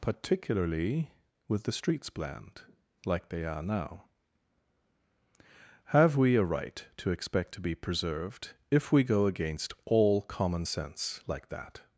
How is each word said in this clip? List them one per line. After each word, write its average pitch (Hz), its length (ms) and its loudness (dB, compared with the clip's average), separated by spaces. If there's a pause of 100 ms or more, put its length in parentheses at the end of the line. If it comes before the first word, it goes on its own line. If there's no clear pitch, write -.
'Particularly 104 1080 -2 (360)
with 104 160 0
the - 80 -2
streets - 380 -4
bland 69 540 -10 (420)
like 87 240 -2
they 82 160 -4
are 78 180 -4
now. 92 420 -6 (1800)
Have 151 320 6
we 127 180 6
a 107 80 6
right 76 440 -4 (120)
to 95 120 -2
expect - 440 -2
to - 80 -14
be 85 140 -2
preserved 85 760 -6 (180)
if 143 220 2
we 139 100 8
go 104 240 4
against 80 460 -4 (120)
all 104 360 4
common 87 460 -2
sense - 640 -8
like 69 220 -8
that?' - 320 -12 (160)